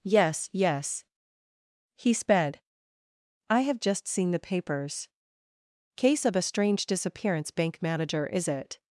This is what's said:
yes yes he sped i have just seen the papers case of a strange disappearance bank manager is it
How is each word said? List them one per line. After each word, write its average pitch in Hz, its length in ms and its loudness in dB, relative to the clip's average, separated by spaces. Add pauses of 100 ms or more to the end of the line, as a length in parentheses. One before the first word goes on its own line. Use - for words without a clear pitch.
yes 190 480 2
yes 170 540 -2 (920)
he 240 160 2
sped 175 460 2 (920)
i 233 120 4
have 262 180 -2
just - 280 -2
seen 180 240 0
the 170 80 0
papers 151 720 -6 (880)
case 285 280 2
of 196 120 2
a 180 60 2
strange 202 440 0
disappearance 180 640 -2
bank 165 320 -2
manager 160 440 -2
is - 200 -2
it 139 320 -6 (180)